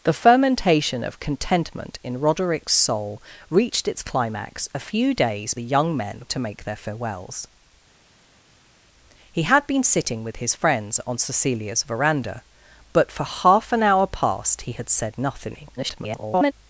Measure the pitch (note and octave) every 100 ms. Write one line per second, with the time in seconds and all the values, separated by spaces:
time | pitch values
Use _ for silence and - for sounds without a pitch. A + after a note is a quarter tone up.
0 | - D#3 A#3 B3+ C4+ B3+ F#3+ D#3 - B2
1 | A2+ - - C#3+ - F3+ D#3+ - - -
2 | B2+ B2 D3+ D#3 F3+ D#3+ - - - A2
3 | G#2 G#2 - - - E3 A#3+ - - -
4 | - C3+ A2+ G#2+ - - - C3+ - G#3+
5 | C4 B3+ A#2+ G#2 G#2 - A#2 C#3 E3 D3
6 | G2+ G#2+ C3 - A#2 G2+ - G#2 - G#2+
7 | A#2 F#2 F#2+ - - _ _ _ _ _
8 | _ _ _ _ _ _ _ _ _ _
9 | _ - - - D#3+ C#4 C#4+ C4+ B3+ B3
10 | - A2+ A2+ - A#2+ - E3 B2+ G#2 -
11 | - B2 - C3 C#3 A#2 G#2 F#2+ - A2+
12 | D3 D3+ A2 A2 _ _ - - - E3+
13 | - - C#3+ - F#3 G3+ - A#3 G#3+ F#3+
14 | F#3+ - A#2+ F#2+ - - - A#2 A#2+ -
15 | A2 A2+ C3+ - G#2+ A2+ D3 - C4 -
16 | - - G#2+ - C#4+ -